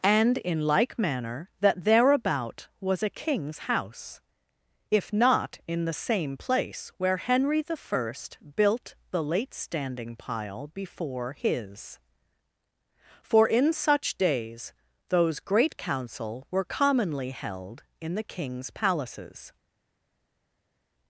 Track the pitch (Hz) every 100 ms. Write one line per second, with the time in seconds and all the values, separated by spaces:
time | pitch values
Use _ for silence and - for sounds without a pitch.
0 | 196 214 226 247 175 160 151 151 247 -
1 | 180 127 117 123 180 _ 202 190 170 220
2 | 254 285 190 143 117 - - _ 190 185
3 | 208 - - 247 147 156 - 202 101 -
4 | - - _ _ _ _ _ _ _ 208
5 | - 208 247 175 107 - - 170 165 160
6 | - 208 147 135 - 254 101 - - _
7 | 185 185 - 254 277 302 294 330 - 135
8 | 117 131 - - 151 175 208 226 - -
9 | _ 175 151 175 262 - - 156 135 123
10 | 117 117 - 113 107 101 147 196 196 -
11 | 151 127 123 143 226 143 101 101 - -
12 | _ _ _ _ _ _ _ _ _ _
13 | _ - _ 220 220 233 294 330 - 294
14 | - - 185 131 113 117 - _ _ _
15 | _ 180 165 147 - 202 311 - - 135
16 | 123 - 110 123 - 190 185 - 277 262
17 | 190 143 127 131 117 95 92 117 _ _
18 | 165 185 - - 135 127 131 - 208 175
19 | 127 - 90 - - _ _ _ _ _
20 | _ _ _ _ _ _ _ _ _ _